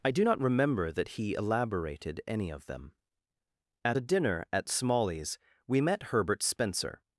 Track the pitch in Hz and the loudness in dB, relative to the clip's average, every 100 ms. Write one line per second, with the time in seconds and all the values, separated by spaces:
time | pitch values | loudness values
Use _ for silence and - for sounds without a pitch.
0 | 135 131 147 226 131 127 143 117 82 80 | 2 4 4 4 4 4 4 2 0 0
1 | - - 104 107 104 110 120 95 80 73 | -4 -2 -2 -2 0 0 0 -2 -4 -6
2 | 80 78 - 110 90 73 - 65 67 _ | -8 -8 -6 -4 -4 -8 -10 -12 -12 _
3 | _ _ _ _ _ _ _ _ 117 127 | _ _ _ _ _ _ _ _ -2 -2
4 | 123 190 135 82 - 98 - - 127 123 | 0 2 2 0 0 -4 -2 -2 0 2
5 | 104 80 76 - _ _ - 135 151 196 | 2 -2 -8 -10 _ _ 0 2 2 0
6 | - 120 92 104 - - 110 90 - - | 0 0 2 0 -2 0 -2 -2 -6 -10
7 | _ | _